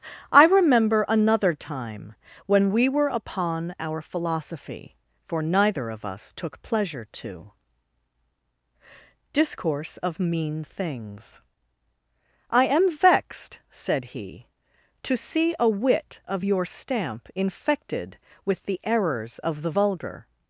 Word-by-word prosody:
I 290 +2 +12
remember 240 - +5
another 215 -4 +3
time, 110 - -9 0.3
when 200 0 +4
we 240 +5 +4
were 290 +1 +2
upon 175 -7 -4
our 160 0 -5
Philosophy, 165 -1 -6 0.3
for 160 -2 -3
neither 170 - +2
of 110 -1 -11
us 95 0 -9
took 155 -6 -8
pleasure 180 - -2
to 95 -2 -11 1.8
Discourse 160 - -1
of 175 -3 -5
mean 160 -3 -2
things: 120 - -9 1.1
"I 250 +2 +5
am 335 +8 +4
vexed," 355 +3 +2
said - - -4
he, - - -11 0.5
"to 260 -2 0
see 330 +5 0
a 235 - +4
Wit 250 +8 0
of 195 0 -4
your 195 -2 +1
stamp 180 - -5
infected 195 +10 -3 0.2
with 195 -1 -2
the 195 -2 -3
Errors 160 - -1
of 155 -2 -4
the 170 -1 -3
Vulgar. 200 -1 -2
185 Hz, 115 wpm, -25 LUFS, 155-225 Hz, 1.8 s, I